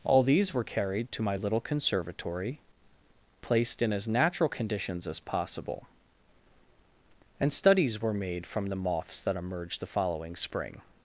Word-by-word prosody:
All 130 -1 +6
these 150 +6 +3
were 125 -3 0
carried 100 +4 -3
to - - -3
my 100 -2 0
little 105 +3 -1
conservatory, 95 - -2 0.8
placed 120 0 +2
in 115 -2 +2
as 100 +1 -1
natural 160 +8 +3
conditions 100 -7 -4
as - - -2
possible, - - -4 1.5
and 140 +1 +2
studies 165 - +5
were 110 -1 -1
made 90 -3 -4
from 100 -2 -4
the 95 - -4
moths 90 -3 -2
that - - -1
emerged 85 -1 -5
the - - -6
following 85 -1 -3
spring. - - +3
105 Hz, 145 wpm, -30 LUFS, 90-125 Hz, 1.5 s, All